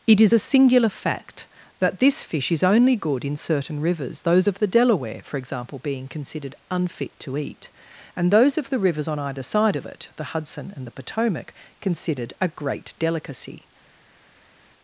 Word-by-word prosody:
It 220 Hz, -2 st, +8 dB
is 220 Hz, 0 st, +7 dB
a 230 Hz, -, +8 dB
singular 255 Hz, -1 st, +6 dB
fact, 200 Hz, -, -5 dB, 0.3 s
that -, -, +1 dB
this 275 Hz, +2 st, +5 dB
fish 155 Hz, -2 st, -2 dB
is 165 Hz, 0 st, +1 dB
only 240 Hz, +7 st, +6 dB
good 150 Hz, -, -2 dB
in 145 Hz, +1 st, -3 dB
certain 150 Hz, -1 st, -2 dB
rivers: 160 Hz, -4 st, -2 dB
those 180 Hz, +3 st, +4 dB
of 200 Hz, 0 st, 0 dB
the 210 Hz, -, +3 dB
Delaware, 205 Hz, -, +2 dB
for 145 Hz, -, -6 dB
example, 130 Hz, +1 st, -7 dB
being 135 Hz, 0 st, -5 dB
considered 145 Hz, -1 st, -8 dB, 0.2 s
unfit 180 Hz, -1 st, -4 dB
to 135 Hz, +1 st, -5 dB
eat; 150 Hz, -, -8 dB, 0.4 s
and 175 Hz, 0 st, +1 dB
those 250 Hz, +8 st, +6 dB
of 280 Hz, -3 st, -4 dB
the 265 Hz, -, 0 dB
rivers 165 Hz, -7 st, 0 dB
on 150 Hz, -1 st, -2 dB
either 140 Hz, -2 st, -5 dB
side 210 Hz, -, +2 dB
of -, -, -5 dB
it, -, -, -12 dB
the 155 Hz, -3 st, -8 dB
Hudson 160 Hz, +3 st, -5 dB
and 130 Hz, -3 st, -9 dB
the 120 Hz, -, -15 dB
Potomac, 180 Hz, -, -3 dB, 0.3 s
considered 155 Hz, -, -3 dB
a 185 Hz, -, +3 dB
great 145 Hz, -4 st, -6 dB
delicacy. 165 Hz, -5 st, -4 dB
165 Hz, 180 wpm, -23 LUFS, 140-210 Hz, 0.4 s, It